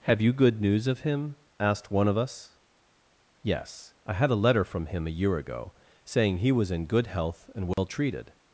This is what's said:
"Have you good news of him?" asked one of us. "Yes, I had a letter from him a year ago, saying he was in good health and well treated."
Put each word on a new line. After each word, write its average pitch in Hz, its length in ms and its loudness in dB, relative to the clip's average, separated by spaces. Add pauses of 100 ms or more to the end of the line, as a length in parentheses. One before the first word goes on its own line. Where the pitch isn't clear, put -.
"Have 110 140 4
you 113 140 4
good 123 280 4
news 104 260 2
of 131 140 -4
him?" 147 340 -4 (240)
asked 104 320 0
one 101 160 4
of 101 100 2
us. - 400 -6 (840)
"Yes, - 500 -6 (140)
I 104 80 -6
had 131 160 0
a 107 140 2
letter 113 200 4
from 82 220 -6
him 80 200 -6
a 80 100 -6
year 92 200 0
ago, 62 380 -10 (320)
saying 101 320 0
he 120 140 0
was 107 200 0
in 82 140 -4
good 113 200 0
health 85 480 -6
and 92 140 -6
well 92 160 -2
treated." 92 480 -6 (220)